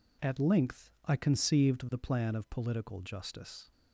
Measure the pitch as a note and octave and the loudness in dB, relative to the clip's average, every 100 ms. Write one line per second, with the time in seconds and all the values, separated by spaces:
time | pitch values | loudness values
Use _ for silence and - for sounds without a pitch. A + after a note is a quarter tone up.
0 | _ _ C#3 C3 D3 G3+ B2+ - - _ | _ _ -4 0 4 4 4 -2 -20 _
1 | - C#3 D3+ C3+ - D3+ C#3 B2+ B2 B2+ | 0 2 4 2 4 4 4 2 -4 -8
2 | - B2+ A2+ A2 G#2 - A#2 A2+ G#2+ G2 | -2 -2 0 -2 -4 -6 -2 -4 -6 -10
3 | F#2 F#2+ - - - - - _ _ | -10 -10 -12 -14 -14 -16 -20 _ _